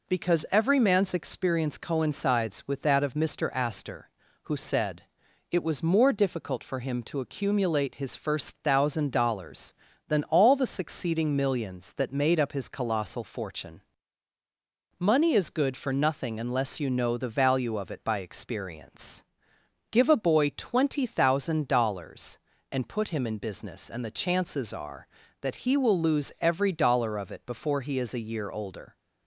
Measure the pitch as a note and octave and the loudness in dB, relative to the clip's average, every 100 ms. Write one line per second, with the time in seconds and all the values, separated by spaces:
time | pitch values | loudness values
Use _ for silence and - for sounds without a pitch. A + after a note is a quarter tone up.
0 | _ F#3 - E3 - G#3 A3 C#4+ G#3+ F#3 | _ -2 2 0 2 0 4 4 4 4
1 | G3 E3+ - - F#3 E3+ D#3 - - D#3+ | 2 -2 -6 -4 0 2 0 -4 -2 0
2 | D#3 D3 C#3+ B2 A2+ - - C#3 D3+ C#3 | 0 0 2 2 0 -6 -6 -2 2 2
3 | C#3 D3+ D#3 - D#3 C3 A#2+ - - F2 | 2 0 -2 -2 -4 0 -2 -4 -12 -12
4 | - _ _ _ - D3 - C3 G#2 E2+ | -16 _ _ _ -6 -6 0 0 0 -6
5 | _ _ _ _ _ E3+ D#3+ D3+ E3 F#3+ | _ _ _ _ _ -2 0 0 2 4
6 | C4+ G#3 G3 D#3+ - C3 - C3 B2 B2 | 4 4 0 0 -4 -6 -4 -6 -2 -4
7 | A#2 D3 A#2+ - G3+ G#3 F#3 D3+ C#3 - | -4 -6 -6 -2 0 2 2 2 0 -4
8 | C3+ - - D3+ - - D3+ C3+ D3 D#3 | -6 -4 -2 -2 -4 -4 2 2 2 0
9 | C#3+ B2 A#2+ G#2 D#2+ - - _ _ _ | 0 2 2 0 -6 -14 -16 _ _ _
10 | _ D3+ - E3 A3+ C4+ C4+ - - - | _ -2 2 4 6 4 0 -4 -8 -6
11 | F3 D#3+ D#3 C#3 C#3 B2+ G2+ F#2 - - | -2 0 0 2 2 0 -4 -8 -14 -4
12 | C3+ C#3 D3 E3+ C#3+ C#3 B2 - A#2+ A2 | -2 2 2 2 2 -2 -6 -4 -2 0
13 | G#2+ B2 A2 - G#2 - E2+ E2+ _ _ | -2 -6 -8 -6 -6 -8 -12 -16 _ _
14 | _ _ _ _ _ _ _ _ _ _ | _ _ _ _ _ _ _ _ _ _
15 | F3+ C4 E4 B3 E3+ - C3+ C3 C#3 C3+ | 2 4 4 4 0 0 0 0 -2 2
16 | D3+ D#3 B2 A2 A#2+ B2+ C3+ - C#3 B2+ | 0 0 -6 -4 -2 -2 -2 -4 -2 0
17 | A#2+ A#2+ A#2+ A#2 C3 C3 A#2+ G#2+ F#2+ G2 | 0 0 -2 2 4 4 0 -2 -4 -6
18 | - G#2 F#2 - - A2 F#2 D#2 D2 - | -4 -4 -4 -12 -6 -6 -6 -10 -16 -18
19 | - - _ _ _ _ _ _ _ A3 | -18 -18 _ _ _ _ _ _ _ 2
20 | B3+ C#4+ E3+ D#3 D3 - - B3 C#4 - | 4 4 6 4 4 -2 -2 0 0 0
21 | B3+ - C3+ C3+ D3+ D#3 C#3 C3 A2+ F#2 | -2 2 4 4 0 -2 2 2 2 -2
22 | D#2+ - - - _ _ _ C3+ B2 - | -10 -14 -14 -16 _ _ _ -6 -4 -4
23 | G#3+ D3+ A#2+ G#2+ A2+ G2 G2+ E2 - A#2+ | -2 -2 -2 -2 -6 -6 -10 -12 -10 -8
24 | A#2 - F3+ F3+ F3+ D3 A2+ F#2 D2 C2+ | -6 -4 -2 0 0 -4 -4 -6 -8 -12
25 | - _ - _ C#3 - B3 C#4 B3+ F#3 | -18 _ -20 _ -6 -4 0 2 4 4
26 | D#3+ D3+ C#3+ - E3 E3 G3+ D#3+ C3+ B2 | 4 2 -2 0 0 2 -2 2 4 4
27 | A2+ G#2+ G2 G2 - A#2+ D#3 C#3+ B2+ C3 | 2 -4 -6 -10 -10 -6 -2 -2 0 -2
28 | B2 B2 A2 A2 G2+ G2 G2 F2+ C#2+ _ | -2 -4 -4 -4 -4 -6 -8 -10 -16 _
29 | _ _ | _ _